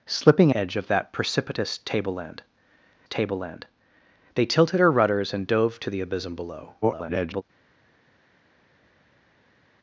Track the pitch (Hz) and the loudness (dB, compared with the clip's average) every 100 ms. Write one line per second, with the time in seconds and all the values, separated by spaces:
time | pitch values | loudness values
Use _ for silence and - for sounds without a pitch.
0 | - - - 151 165 117 92 107 - 98 | -8 4 6 8 4 4 0 -4 0 -2
1 | - - - - - - 101 - - 110 | -2 -6 -4 -4 -4 -6 -4 -6 -4 -4
2 | 98 90 80 - _ _ _ _ _ _ | -4 -8 -10 -16 _ _ _ _ _ _
3 | _ - 101 95 90 82 - _ _ _ | _ -4 -4 -4 -6 -12 -20 _ _ _
4 | _ _ _ - 117 156 165 180 180 123 | _ _ _ -2 0 4 2 4 4 6
5 | 107 101 98 101 95 110 117 113 - 98 | 4 2 -2 -6 0 2 0 -2 -6 -6
6 | 92 92 90 87 87 78 73 - 113 - | -4 -6 -6 -10 -10 -12 -16 -2 -2 -2
7 | 82 90 85 98 - _ _ _ _ _ | -4 -4 -4 -6 -10 _ _ _ _ _
8 | _ _ _ _ _ _ _ _ _ _ | _ _ _ _ _ _ _ _ _ _
9 | _ _ _ _ _ _ _ _ | _ _ _ _ _ _ _ _